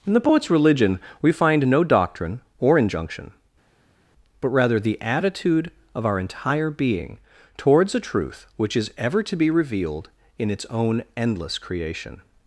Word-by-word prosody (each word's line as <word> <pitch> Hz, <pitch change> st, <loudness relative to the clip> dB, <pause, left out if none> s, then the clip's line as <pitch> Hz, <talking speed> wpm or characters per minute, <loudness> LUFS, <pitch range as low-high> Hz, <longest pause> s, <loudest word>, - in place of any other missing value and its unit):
In 200 Hz, -, -1 dB
the 240 Hz, -, +5 dB
poet's 305 Hz, +2 st, +3 dB
religion 150 Hz, -, +4 dB, 0.2 s
we 155 Hz, -, +5 dB
find 155 Hz, -4 st, +3 dB
no 140 Hz, +6 st, +5 dB
doctrine 90 Hz, -, 0 dB, 0.2 s
or 125 Hz, -, +5 dB
injunction, 90 Hz, -7 st, -4 dB, 1.1 s
but -, -, -1 dB
rather 125 Hz, -4 st, +3 dB
the 105 Hz, 0 st, -2 dB
attitude 165 Hz, -, 0 dB, 0.2 s
of 125 Hz, -, -6 dB
our 105 Hz, -3 st, 0 dB
entire 150 Hz, +11 st, -3 dB
being 125 Hz, -11 st, -3 dB, 0.4 s
towards 165 Hz, -, +4 dB
a 250 Hz, -, +1 dB
truth -, -, -6 dB
which 110 Hz, +1 st, -2 dB
is 110 Hz, -3 st, -1 dB
ever 215 Hz, +3 st, 0 dB
to 210 Hz, -2 st, -6 dB
be 160 Hz, -2 st, +2 dB
revealed 100 Hz, -, -2 dB, 0.3 s
in 110 Hz, -, -3 dB
its 100 Hz, 0 st, -5 dB
own 115 Hz, 0 st, -2 dB
endless 115 Hz, -7 st, -3 dB
creation. 85 Hz, -3 st, -8 dB
125 Hz, 155 wpm, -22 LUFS, 105-160 Hz, 1.1 s, the